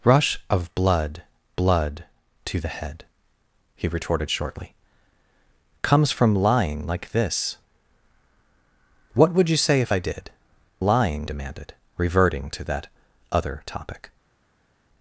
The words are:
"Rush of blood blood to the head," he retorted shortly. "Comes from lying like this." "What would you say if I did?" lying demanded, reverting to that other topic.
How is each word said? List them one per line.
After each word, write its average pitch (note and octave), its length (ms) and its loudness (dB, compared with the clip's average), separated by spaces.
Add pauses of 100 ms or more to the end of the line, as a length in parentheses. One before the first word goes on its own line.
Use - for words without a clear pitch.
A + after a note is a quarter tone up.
"Rush C3+ 360 4 (100)
of F2+ 240 -2
blood E2 480 0 (340)
blood E2 480 0 (400)
to - 160 -4
the D#2+ 80 -4
head," - 380 -10 (680)
he - 140 -6
retorted D#2+ 420 -2
shortly. - 460 -8 (1040)
"Comes D3 300 2
from A2 240 2
lying F#2+ 500 0
like F2 260 -6
this." - 460 -4 (1600)
"What D#3 180 6
would F3 160 4
you D#3+ 80 2
say C#3+ 220 2
if A#2 140 0
I G2 80 2
did?" - 320 -6 (480)
lying F#2 500 0
demanded, C#2+ 500 -10 (240)
reverting E2+ 540 2
to - 140 -12
that D2 220 -6 (440)
other D#2 340 -2
topic. - 460 -14 (920)